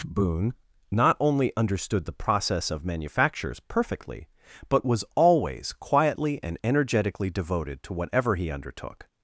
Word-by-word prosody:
Boone 100 +4 -1 0.4
not 115 +5 +5
only 140 -3 +2
understood 100 -6 -1
the - - -7
process - - 0
of 80 -1 -5
manufactures 80 -4 -1
perfectly, - - -4 0.4
but 135 -1 +2
was 120 -5 +1
always 170 -1 +4
quietly 150 0 +1
and 85 0 -6
energetically 110 -7 +1
devoted 85 -7 -5
to - - -9
whatever 105 +6 0
he 85 -2 -4
undertook. 70 -2 -11
105 Hz, 130 wpm, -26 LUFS, 85-135 Hz, 0.4 s, not